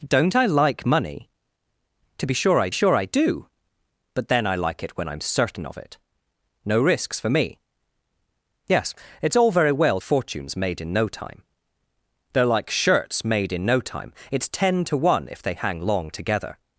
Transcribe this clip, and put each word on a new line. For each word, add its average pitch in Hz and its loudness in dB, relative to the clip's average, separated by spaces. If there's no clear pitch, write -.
"DON'T 156 4
I 254 4
LIKE 147 2
MONEY? 113 -2
"To - -4
be 127 -2
sure 170 4
I 95 0
sure 185 2
I 98 2
do; 214 -2
but 120 -4
then 120 2
I 95 0
like 85 -2
it - -10
when 80 -6
I'm 76 -8
certain - -2
of - -10
it; - -16
no 110 2
risks 151 0
for 110 -4
me. 131 0
Yes, - 0
it's 151 0
all 233 4
very 165 4
well 135 2
fortunes 85 -2
made 95 -2
in 82 -6
no 107 2
time: - -12
they're 127 4
like 113 2
shirts - 0
made 104 0
in 90 -2
no 123 2
time - -10
it's 131 -4
ten 185 0
to 151 -2
one 127 2
if - -14
they 90 -4
hang 90 -4
long 90 -2
together. - -4